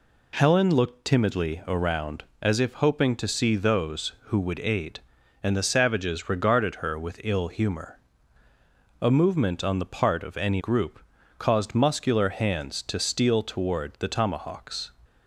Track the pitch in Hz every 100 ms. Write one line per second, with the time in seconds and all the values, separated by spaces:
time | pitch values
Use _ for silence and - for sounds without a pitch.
0 | _ _ _ - 143 180 190 143 120 -
1 | - 131 104 90 82 82 - 90 87 80
2 | 76 76 - _ 107 107 127 - 151 147
3 | 135 117 110 - 117 107 110 107 80 78
4 | - - - 104 90 82 92 107 78 -
5 | - _ _ _ 98 98 95 131 127 110
6 | 90 80 - 92 107 123 101 82 80 78
7 | 82 - 107 98 85 - 110 82 82 -
8 | _ _ _ _ _ _ _ _ _ _
9 | 120 135 180 175 101 85 95 95 87 -
10 | 120 85 78 - 101 95 95 117 80 -
11 | - _ _ _ - 110 98 117 143 151
12 | - 113 98 - 107 85 69 - - 92
13 | - - 123 113 - - 92 85 73 _
14 | 95 - 107 80 - - - - - _
15 | - _